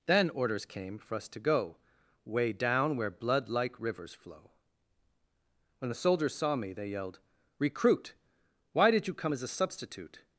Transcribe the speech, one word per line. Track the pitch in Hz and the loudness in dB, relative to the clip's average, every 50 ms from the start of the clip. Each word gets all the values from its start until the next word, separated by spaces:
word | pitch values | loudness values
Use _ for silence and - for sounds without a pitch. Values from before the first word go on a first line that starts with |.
| _ | _
Then | - 175 202 190 160 | 4 4 4 4 2
orders | - 135 127 110 107 101 - | 0 0 0 0 0 -2 -4
came | - - 101 95 95 101 | -8 -10 -10 -8 -8 -10
for | 107 - - | -12 -8 -6
us | 113 104 - - | -8 -6 -6 -10
to | - 107 | -14 -4
go, | 110 147 156 131 101 82 82 _ _ _ _ _ _ _ _ _ _ | 0 0 2 2 0 -4 -10 _ _ _ _ _ _ _ _ _ _
Way | 110 107 120 120 117 | -4 0 0 0 0
down | 104 95 123 120 123 131 139 156 147 | 0 0 0 2 2 2 2 2 0
where | 123 110 101 | -2 -2 -4
blood | 90 - 113 120 131 139 123 98 | -4 -4 -2 0 0 0 0 -2
like | 117 120 123 123 - - | -2 -2 -2 -2 -4 -4
rivers | 110 113 98 - 85 82 - | -4 -4 -4 -4 -12 -14 -14
flow. | - - 87 80 76 76 - _ _ _ _ _ _ _ _ _ _ _ _ _ _ _ _ _ _ _ _ _ _ _ _ _ _ | -18 -18 -18 -18 -18 -20 -20 _ _ _ _ _ _ _ _ _ _ _ _ _ _ _ _ _ _ _ _ _ _ _ _ _ _
When | 131 123 | -6 -6
the | 113 | -6
soldiers | - - 180 180 165 156 135 - | 2 2 2 4 4 2 -2 0
saw | - 160 147 147 | 0 0 0 0
me, | 127 104 95 92 | 0 -2 -6 -6
they | 101 104 | -8 -6
yelled," | 101 101 101 95 92 90 - _ _ _ _ _ _ _ | -6 -6 -6 -6 -8 -10 -14 _ _ _ _ _ _ _
Recruit! | _ 139 143 - - - 240 185 - - - - _ _ _ _ _ _ _ _ _ _ _ _ | _ -2 -2 0 4 4 6 4 4 0 -16 -20 _ _ _ _ _ _ _ _ _ _ _ _
Why | 160 190 226 | 6 6 6
did | 226 214 - | 6 4 0
you | 196 143 | 0 -6
come | - - 156 | -2 -2 -2
as | 147 120 127 | -2 -2 -4
a | |
substitute | 120 - - 185 - - - 123 - - - 87 - - - _ _ _ | -8 -2 -2 -2 -2 -2 -12 -12 -12 -12 -14 -14 -14 -16 -20 _ _ _